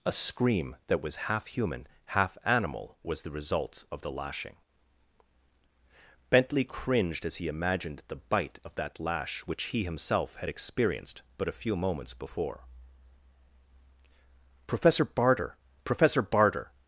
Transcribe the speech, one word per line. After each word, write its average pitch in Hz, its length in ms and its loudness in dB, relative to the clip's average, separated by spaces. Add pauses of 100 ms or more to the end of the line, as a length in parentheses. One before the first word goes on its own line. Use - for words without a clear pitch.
A 90 80 2
scream 87 640 2 (120)
that 82 160 0
was - 240 -6
half 107 180 -2
human, 73 400 -4 (200)
half 98 380 0
animal, 85 600 -2
was 80 180 -4
the 85 80 -10
result 76 640 -4
of 80 100 -10
the 78 80 -8
lashing. 69 460 -8 (1800)
Bentley 131 320 4
cringed 104 600 -2
as 80 120 -4
he 85 120 -6
imagined 80 600 -4
the 76 80 -10
bite 80 500 -4
of - 100 -14
that 73 240 -8
lash 82 420 -4
which - 240 -6
he 113 180 -2
himself 85 540 -2
had - 120 -6
experienced - 760 -4 (140)
but 87 120 -2
a - 100 -10
few 110 160 -2
moments 85 380 -4
before. - 520 -6 (2000)
"Professor 160 380 6
Barter! - 520 2 (260)
Professor 143 380 4
Barter!" 104 500 4 (160)